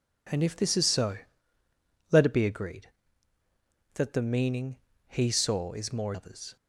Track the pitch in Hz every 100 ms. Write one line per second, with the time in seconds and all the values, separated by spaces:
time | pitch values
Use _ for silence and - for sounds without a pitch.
0 | _ _ - 147 165 - 190 185 165 -
1 | 110 101 - _ _ _ _ _ _ _
2 | _ 160 143 123 104 104 95 92 - _
3 | _ _ _ _ _ _ _ _ _ -
4 | 135 135 117 123 127 123 131 127 _ _
5 | _ - 120 113 - 101 87 - 110 113
6 | 104 95 - - - -